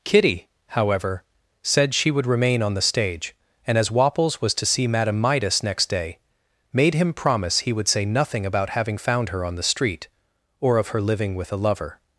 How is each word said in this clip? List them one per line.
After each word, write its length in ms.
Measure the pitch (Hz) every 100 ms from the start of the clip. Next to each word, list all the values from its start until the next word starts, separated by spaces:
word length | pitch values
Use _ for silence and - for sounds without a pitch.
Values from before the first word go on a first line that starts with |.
Kitty, 440 | - 202 196 90 _ _ _
however, 560 | - 104 98 95 92 _ _ _ _
said 300 | - - 139
she 180 | - 156
would 140 | 139
remain 360 | 123 120 123 120
on 120 | 104
the 80 | 98
stage, 540 | - - 101 85 - _ _ _
and 120 | - 113
as 140 | 104
Wopples 500 | 113 139 - 165 -
was 120 | 107
to 100 | -
see 220 | 107 - 123
Madame 320 | 113 110 104
Midas 440 | 120 143 98 -
next 260 | 104 95 -
day, 300 | 95 82 - _ _ _ _ _
made 200 | 123 151
him 200 | 151 175
promise 460 | - 147 117 90 -
he 140 | -
would 140 | 110 104
say 180 | 107
nothing 400 | 101 117 147 117
about 260 | 98 101 98
having 260 | 117 113 107
found 340 | - 123 113
her 140 | 95
on 120 | 87 87
the 80 |
street, 440 | - - 123 82 - _ _ _ _ _
or 180 | 131 117
of 120 | 104
her 120 | 113
living 340 | 101 107 101 92
with 160 | 87
a 40 | 98
lover. 440 | 104 101 76 - _